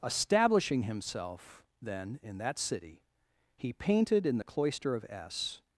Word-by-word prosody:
Establishing 165 Hz, -, +4 dB
himself, 90 Hz, -5 st, -7 dB, 0.2 s
then, 100 Hz, +6 st, -8 dB
in 100 Hz, -4 st, -11 dB
that -, -, -3 dB
city, 85 Hz, -1 st, -4 dB, 0.5 s
he 125 Hz, -, -5 dB
painted 210 Hz, -, +3 dB
in 130 Hz, -6 st, +2 dB
the 110 Hz, -, -3 dB
cloister 145 Hz, 0 st, -1 dB
of 110 Hz, -1 st, -5 dB
S. -, -, -5 dB
120 Hz, 135 wpm, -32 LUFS, 100-150 Hz, 0.5 s, Establishing